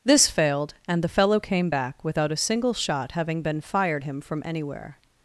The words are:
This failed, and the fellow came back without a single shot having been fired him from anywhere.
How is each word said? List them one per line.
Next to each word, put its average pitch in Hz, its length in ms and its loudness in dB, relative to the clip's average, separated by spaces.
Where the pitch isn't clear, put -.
This 277 240 8
failed, 147 460 0
and 170 160 0
the 170 40 0
fellow 208 340 4
came 180 300 0
back 139 380 -4
without 156 260 0
a 156 60 -4
single 233 360 0
shot 139 400 -4
having 160 280 -2
been 151 200 -2
fired 165 420 -2
him 143 180 -6
from 156 240 -6
anywhere. 151 540 -8